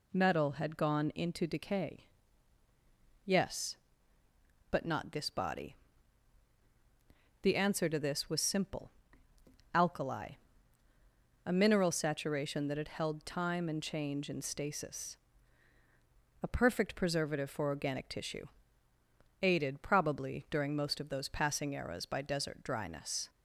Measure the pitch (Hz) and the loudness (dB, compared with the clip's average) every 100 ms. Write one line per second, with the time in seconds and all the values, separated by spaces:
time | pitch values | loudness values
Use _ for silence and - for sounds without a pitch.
0 | _ 185 185 165 143 143 151 160 151 151 | _ 4 6 6 2 2 -4 0 2 4
1 | 151 - 175 - 165 160 - 202 156 - | 2 0 -4 -2 -2 -2 -2 -2 -2 -8
2 | - _ _ _ _ _ _ _ _ _ | -20 _ _ _ _ _ _ _ _ _
3 | - - - 185 123 - - - _ _ | -20 -14 2 2 2 -2 -6 -8 _ _
4 | _ _ _ _ _ _ _ - 165 147 | _ _ _ _ _ _ _ -2 0 -2
5 | - 151 - - 87 67 71 - - _ | -2 -6 -4 -4 -4 -4 -10 -14 -20 _
6 | _ _ _ - _ _ _ _ _ _ | _ _ _ -20 _ _ _ _ _ _
7 | _ - _ _ 196 - 196 196 165 151 | _ -20 _ _ 2 4 2 2 0 0
8 | 143 147 - 151 - 196 190 - - - | -2 -2 -2 -2 0 0 -2 -6 -10 -20
9 | _ - _ - - - - 165 175 - | _ -20 _ -20 -20 -20 0 4 4 2
10 | 135 113 - - _ - _ _ _ _ | -4 -4 -8 -14 _ -20 _ _ _ _
11 | - _ _ _ - 180 214 208 180 - | -20 _ _ _ 0 4 6 6 4 2
12 | 156 151 156 147 151 151 143 147 151 - | 0 0 -2 -2 -2 -2 -2 -2 -4 -2
13 | 160 156 - 180 175 175 170 156 - 160 | -2 -2 -6 -2 -2 0 -2 -2 -4 -4
14 | 143 143 147 135 - - 147 147 - - | -2 -4 -4 -6 -6 -4 -4 -6 -8 -8
15 | - - _ _ _ _ - _ _ _ | -10 -12 _ _ _ _ -20 _ _ _
16 | _ _ _ _ - - 247 - 202 - | _ _ _ _ -4 4 4 4 -2 0
17 | 180 165 151 151 139 - 147 143 143 131 | 0 2 0 -2 -4 -2 -2 0 -2 -4
18 | - - - - - - _ _ _ _ | -6 -8 -8 -10 -12 -20 _ _ _ _
19 | _ _ _ _ 190 175 139 143 - 196 | _ _ _ _ 4 4 2 -4 4 4
20 | 156 139 135 135 - 151 143 147 143 - | 4 0 -4 -6 -2 0 2 0 0 -4
21 | 147 135 139 - 147 - 147 139 127 87 | -4 -4 -4 0 0 0 -2 -4 -6 -6
22 | - 135 143 139 - - - 113 92 80 | -4 -4 -2 -4 -4 -8 -4 -4 -4 -8
23 | - - - _ | -6 -6 -6 _